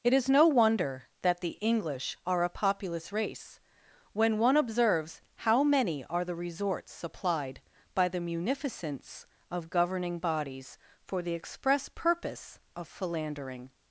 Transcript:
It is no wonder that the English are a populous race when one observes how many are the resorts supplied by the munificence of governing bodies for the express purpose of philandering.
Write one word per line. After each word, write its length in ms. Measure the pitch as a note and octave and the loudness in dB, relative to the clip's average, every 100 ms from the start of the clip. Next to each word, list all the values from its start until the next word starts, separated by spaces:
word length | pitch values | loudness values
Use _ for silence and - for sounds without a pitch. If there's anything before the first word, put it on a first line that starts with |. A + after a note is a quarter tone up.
It 100 | A#3+ | 4
is 160 | C4+ B3 | 2 4
no 180 | C4+ E4 | 6 6
wonder 560 | C4+ A3 A3 C#3+ C3 - _ | 6 4 2 -2 -6 -14 _
that 200 | F3+ F3 | 0 0
the 160 | F3 - | -4 -2
English 560 | A3 A#3 E3+ C3+ - - | 0 0 0 -4 -6 -6
are 180 | - F3+ | -2 0
a 60 | F3 | 0
populous 600 | - G3 G3 F#3+ E3+ - | 0 -2 0 -4 -6 -4
race 480 | G#3 G#3+ - - - _ _ _ _ _ | -4 -4 -6 -16 -20 _ _ _ _ _
when 240 | G3+ A3+ G#3+ | 0 2 4
one 200 | A#3 D4 | 4 4
observes 640 | A#3+ A3 A#3 E3 D#3 - _ | 2 2 4 2 -2 -14 _
how 280 | - A3+ A#3+ | -4 2 4
many 420 | D4 C#4+ A3 D3 | 4 4 2 -2
are 200 | - F3 | -2 -4
the 100 | F3 | -2
resorts 560 | E3+ F3 E3 G3+ D#3+ - | -4 -6 -2 -2 -2 -6
supplied 720 | - E3 - F#3 D#3+ C3+ C#3 _ _ _ | -10 -10 -4 -2 0 -4 -10 _ _ _
by 120 | - F3+ | 0 2
the 140 | F3+ | 0
munificence 1040 | E3+ E3 F#3 C#4 C4+ - D#3+ C#3+ - - - _ _ | -2 -2 -2 -2 -4 -6 -6 -6 -10 -20 -20 _ _
of 200 | F3 E3 | -8 -2
governing 500 | F3+ F3 F#3 F3+ F3 | 0 2 0 -4 -2
bodies 580 | E3+ D#3+ C#3 C3 C3 - _ _ - | -2 -2 -4 -8 -14 -20 _ _ -6
for 140 | F#3 | -4
the 120 | F3 | -2
express 560 | E3+ - - C4+ C#4 - | -6 -8 -4 0 0 -2
purpose 680 | - E4 E4+ C#3+ - - - _ | -2 0 0 -4 -10 -16 -20 _
of 120 | - E3+ | -14 -12
philandering. 840 | - F3+ E3+ D#3 C#3+ C3+ B2+ C3 _ _ | -6 -4 -2 -4 -6 -8 -10 -14 _ _